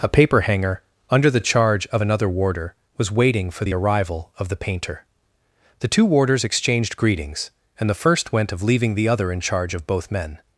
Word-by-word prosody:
A -, -, +1 dB
paper 145 Hz, -5 st, +6 dB
hanger 95 Hz, -2 st, -1 dB, 0.3 s
under 135 Hz, +4 st, +6 dB
the 125 Hz, -4 st, +2 dB
charge 110 Hz, -2 st, +2 dB
of 115 Hz, -, -1 dB
another 105 Hz, -1 st, 0 dB
warder 90 Hz, -2 st, -3 dB, 0.2 s
was 110 Hz, -4 st, -2 dB
waiting 110 Hz, -5 st, +2 dB
for 95 Hz, +5 st, -6 dB
the 95 Hz, -3 st, -2 dB
arrival 90 Hz, -3 st, -2 dB
of 100 Hz, -, -4 dB
the 100 Hz, -, -4 dB
painter. 90 Hz, -1 st, -7 dB, 0.7 s
The -, -, -2 dB
two 215 Hz, -, +4 dB
warders 135 Hz, -, +3 dB
exchanged 115 Hz, 0 st, 0 dB
greetings, 80 Hz, -9 st, -2 dB, 0.3 s
and 110 Hz, -, -1 dB
the 105 Hz, -, +1 dB
first 165 Hz, +6 st, +1 dB
went 110 Hz, -3 st, 0 dB
of 100 Hz, 0 st, -7 dB
leaving 120 Hz, -2 st, +1 dB
the 110 Hz, +1 st, +1 dB
other 100 Hz, -6 st, 0 dB
in 90 Hz, -, -5 dB
charge 90 Hz, -1 st, -2 dB
of 85 Hz, -4 st, -8 dB
both 95 Hz, -2 st, -4 dB
men. 85 Hz, -6 st, -6 dB
105 Hz, 200 wpm, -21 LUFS, 90-120 Hz, 0.7 s, paper